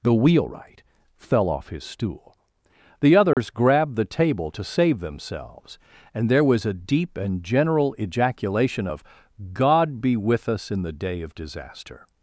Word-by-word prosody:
The 120 Hz, +1 st, +3 dB
wheelwright 150 Hz, +7 st, +1 dB, 0.3 s
fell -, -, 0 dB
off -, -, -5 dB
his -, -, -11 dB
stool, -, -, -9 dB, 0.7 s
the 145 Hz, +3 st, +7 dB
others 150 Hz, -, +4 dB
grabbed 135 Hz, +3 st, +2 dB
the 110 Hz, -1 st, 0 dB
table 95 Hz, -, -1 dB
to 105 Hz, -, -9 dB
save 165 Hz, -, +1 dB
themselves, 75 Hz, -5 st, -12 dB, 0.3 s
and 115 Hz, +1 st, -2 dB
there 135 Hz, +4 st, +5 dB
was 120 Hz, -6 st, +2 dB
a 105 Hz, -, -1 dB
deep 140 Hz, -, -3 dB
and 95 Hz, -2 st, -5 dB
general 140 Hz, -, +1 dB
ejaculation 110 Hz, +1 st, -1 dB
of: 90 Hz, -, -8 dB, 0.5 s
"God 140 Hz, -, +2 dB
be 125 Hz, 0 st, +1 dB
with 115 Hz, +2 st, -1 dB
us 110 Hz, -4 st, -4 dB
in 95 Hz, -2 st, -3 dB
the 80 Hz, -2 st, -7 dB
day 90 Hz, +3 st, -7 dB
of 80 Hz, 0 st, -12 dB
disaster!" 80 Hz, -3 st, -14 dB
115 Hz, 155 wpm, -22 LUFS, 95-145 Hz, 0.7 s, the